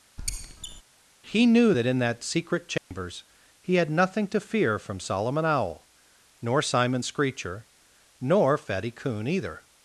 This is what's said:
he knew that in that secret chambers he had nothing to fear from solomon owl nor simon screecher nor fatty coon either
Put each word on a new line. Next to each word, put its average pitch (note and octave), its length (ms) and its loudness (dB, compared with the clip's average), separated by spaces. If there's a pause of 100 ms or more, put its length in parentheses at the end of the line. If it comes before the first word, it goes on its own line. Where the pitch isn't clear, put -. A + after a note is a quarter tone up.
(1200)
he A#3 220 4
knew A#3 260 8
that A#2+ 160 2
in B2+ 120 2
that A#2 240 0
secret - 460 -4
chambers - 540 -10 (380)
he F3+ 140 0
had E3+ 140 2
nothing F#3 400 0
to G#3 120 -2
fear C3+ 360 0
from G2 220 -8
solomon B2 460 -2
owl A#2 420 -2 (560)
nor B2 180 2
simon B2 420 0
screecher A#2+ 680 -6 (520)
nor D3 380 2
fatty G#2+ 340 -4
coon A2+ 360 -6
either A2 360 -6 (220)